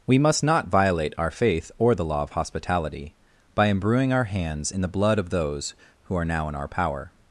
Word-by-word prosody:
We 130 +2 +6
must 155 +2 +4
not 160 +2 +3
violate 90 -5 +2
our - - -1
faith 80 0 0
or 115 +1 +5
the 85 - -3
law 75 -2 -1
of 70 - -10
hospitality 75 -4 -4 0.4
by 105 - +4
imbruing 110 +7 +2
our 130 0 +3
hands 80 -8 -4
in 95 - -4
the 90 - -1
blood 105 +5 +2
of 90 -4 -3
those 75 -6 -3 0.3
who - - -5
are 85 -1 -1
now 80 -2 -2
in 75 - -7
our 70 0 -6
power. - - -3
90 Hz, 215 wpm, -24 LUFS, 80-110 Hz, 0.4 s, We